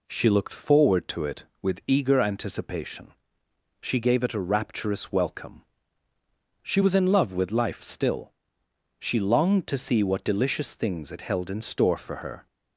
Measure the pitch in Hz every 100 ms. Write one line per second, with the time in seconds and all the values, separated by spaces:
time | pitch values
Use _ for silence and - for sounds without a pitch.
0 | _ - 117 101 - - - 147 139 92
1 | - - 73 - - _ 98 90 - 135
2 | 131 135 104 101 101 - - 87 76 -
3 | - _ _ _ _ _ _ _ - 127
4 | 120 123 117 110 90 104 107 - 107 101
5 | - 95 87 - - - _ _ _ _
6 | _ _ _ _ _ _ - 196 190 190
7 | 185 196 110 92 92 113 113 - - -
8 | 131 67 - _ _ _ _ _ _ _
9 | - 117 98 120 180 202 - 135 - 113
10 | 98 95 - 101 135 - 147 - 110 87
11 | 73 80 - 95 90 101 - - 101 82
12 | - - 71 57 _ _ _